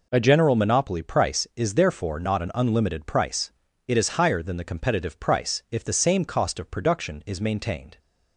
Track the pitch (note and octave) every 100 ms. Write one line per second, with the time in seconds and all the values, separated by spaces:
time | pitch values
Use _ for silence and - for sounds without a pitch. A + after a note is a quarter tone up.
0 | _ B2+ A#2+ D3+ D#3+ A#2 G2+ B2+ C3 F2
1 | D#2+ D3+ E2+ - - - A2+ G#2+ F#3 -
2 | E2 D2+ F#2 F#2+ F2 A#2+ B2+ A2+ G#2 D#2+
3 | - C3 C#2+ - - _ _ _ - A#2
4 | G2+ - E3+ F#2 E2 F2 F2 E2 C3 G#2
5 | E2 - - G#2 - - _ A2+ - -
6 | E3 F#3+ F3 B2+ F#2+ - E2+ - C#3+ E3+
7 | - D2+ - F2+ A2 G#2+ - D#2 D2+ -
8 | _ _ _